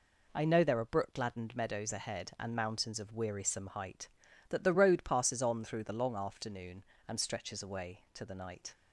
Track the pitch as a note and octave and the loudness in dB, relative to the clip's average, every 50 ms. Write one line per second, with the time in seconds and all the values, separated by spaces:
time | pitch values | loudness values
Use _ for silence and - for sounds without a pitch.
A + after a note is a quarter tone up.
0 | _ _ _ _ _ _ - D3 D3+ D#3+ E3 E3+ E3+ D3 B2 A#2 A2+ - - D#3+ | _ _ _ _ _ _ -4 0 4 6 8 8 8 6 4 2 0 2 2 2
1 | - - _ - B2 A#2+ - A#2+ A2+ A2 A#2+ B2 A2+ G#2+ G#2+ G#2 G#2 G#2 A2 F#2+ | 2 2 _ -2 -2 -2 -2 -4 -8 -6 -4 -4 -4 -2 -2 -4 -4 -4 -6 -6
2 | - A#2 G#2 F2+ F#2 - - - - A#2 A#2 A#2 A2 A2 A2+ A2 - A#2 G#2+ A2 | -6 -6 -6 -6 -8 -10 -10 -8 -8 -4 -2 -2 -2 -2 -2 -4 -4 -4 -4 -8
3 | G#2 G#2+ A2 A2+ A2+ G#2+ G#2 G2+ F#2+ - - G2 G2 F#2 - G#2+ F#2+ F#2+ - _ | -10 -8 -4 -2 -2 -2 -2 -2 -4 -4 -4 -4 -8 -8 -8 -8 -8 -8 -10 _
4 | - - _ _ - - - - _ _ - - - F#3 F3 F3+ G3 G3 F3+ - | -18 -18 _ _ -20 -20 -20 -20 _ _ -6 2 2 4 6 8 8 8 8 6
5 | - - D3 B2 A#2 - C3 A#2 C3 A#2+ A#2 A2+ A2 - - A2+ G#2+ - G#2+ A2+ | 4 0 0 2 2 0 0 2 2 2 2 0 -4 -6 -6 -6 -6 -4 -2 -2
6 | B2 B2+ A#2+ G2+ G2 G2+ - - - A2 G2+ F#2+ F2+ F2+ F2+ G2 - _ - _ | -2 -2 -2 -2 -4 -6 -6 -8 -10 -10 -10 -10 -10 -12 -12 -14 -16 _ -20 _
7 | _ - A2+ A2 - - - F#2+ - - G#2+ G2 G#2 F#2+ G2 F#2+ F2+ F2 F2+ - | _ -8 -4 -4 -2 -2 -4 -6 -6 -8 -10 -10 -8 -6 -6 -6 -6 -8 -12 -16
8 | _ _ _ - G#2+ F#2 F#2+ F#2 F#2 F2+ F2+ - - - - _ _ _ | _ _ _ -14 -12 -10 -8 -8 -8 -10 -10 -12 -14 -16 -18 _ _ _